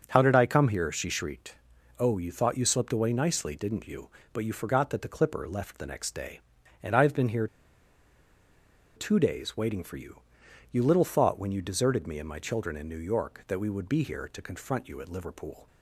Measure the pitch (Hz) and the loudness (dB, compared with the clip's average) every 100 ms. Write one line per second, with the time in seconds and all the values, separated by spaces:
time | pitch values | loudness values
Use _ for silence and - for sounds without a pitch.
0 | - 131 131 127 123 147 139 101 80 - | 4 6 8 6 6 6 4 2 -2 -4
1 | 90 - 80 67 - - _ - _ - | -4 -4 -6 -8 -16 -20 _ -20 _ 0
2 | 123 101 87 - 120 127 120 131 113 113 | 0 0 -4 0 0 2 0 2 0 0
3 | 113 120 147 - 78 73 104 107 - - | 2 2 0 0 -4 -6 -4 -4 -6 -12
4 | - - _ - 110 - 104 131 143 107 | -12 -20 _ -6 -4 -4 0 0 2 -4
5 | - - 156 - 71 - - - 69 69 | -6 0 0 0 -6 -6 -8 -12 -12 -8
6 | - - 65 - _ _ _ _ 95 113 | -8 -8 -10 -12 _ _ _ _ 0 4
7 | 147 139 123 113 110 _ _ _ _ _ | 4 4 0 0 -4 _ _ _ _ _
8 | _ _ _ _ _ _ _ _ _ - | _ _ _ _ _ _ _ _ _ -12
9 | - 214 120 69 - - 113 104 - 67 | 2 4 4 2 -8 -4 -4 -4 -8 -12
10 | 62 - _ _ - - - 123 123 180 | -12 -18 _ _ -20 -20 -4 2 4 4
11 | 165 - 120 - 98 98 92 95 127 123 | 4 6 4 4 -4 -4 -4 0 2 2
12 | 80 76 78 78 - 113 87 76 78 80 | -4 -8 -8 -10 -4 -4 -4 -6 -8 -8
13 | 85 110 73 - - 92 104 98 92 151 | -2 -2 -2 -10 -6 -4 -2 -4 -2 -2
14 | 147 67 67 - - 90 - 131 - 67 | -2 -6 -10 -12 -12 -12 -4 -6 -4 -14
15 | 64 90 85 - 78 - - _ | -10 -8 -10 -10 -12 -14 -20 _